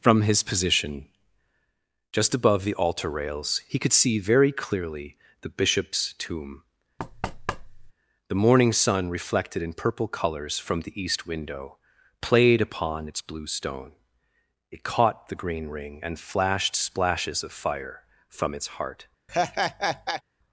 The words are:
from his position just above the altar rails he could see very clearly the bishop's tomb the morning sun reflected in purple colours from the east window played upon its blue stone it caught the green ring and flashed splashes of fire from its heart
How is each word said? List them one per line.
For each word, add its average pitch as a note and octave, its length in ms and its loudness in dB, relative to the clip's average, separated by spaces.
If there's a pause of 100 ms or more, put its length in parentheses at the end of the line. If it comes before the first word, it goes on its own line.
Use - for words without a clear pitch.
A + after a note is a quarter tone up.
from A2 220 6
his G#2 180 2
position D2+ 640 -2 (1040)
just - 220 2
above A2+ 300 4
the G2+ 100 0
altar F2 360 0
rails D2 580 -4
he - 100 -4
could - 160 0
see A2+ 240 4
very A#2+ 340 6
clearly D#2+ 640 -6 (260)
the - 80 -10
bishop's - 640 0
tomb C#2+ 500 -10 (1700)
the F#2+ 120 2
morning A#2+ 320 8
sun F#2+ 380 2
reflected F2+ 500 -2
in E2 140 -4
purple A2+ 320 -2
colours D2+ 500 -4
from E2+ 240 -2
the - 180 -10
east F2 280 -4
window C#2+ 500 -8 (460)
played A#2+ 400 6
upon D#2+ 440 -4
its - 140 -8
blue D#2 240 -10
stone C2+ 460 -8 (800)
it - 120 -18
caught - 460 0
the F#2+ 60 -6
green E2 320 -4
ring D2 340 -10
and E2 200 -6
flashed F#2+ 560 0
splashes - 680 -2
of D#2+ 80 -10
fire C#2 540 -6 (240)
from D2 260 -2
its - 240 -10
heart C2+ 280 -8 (1500)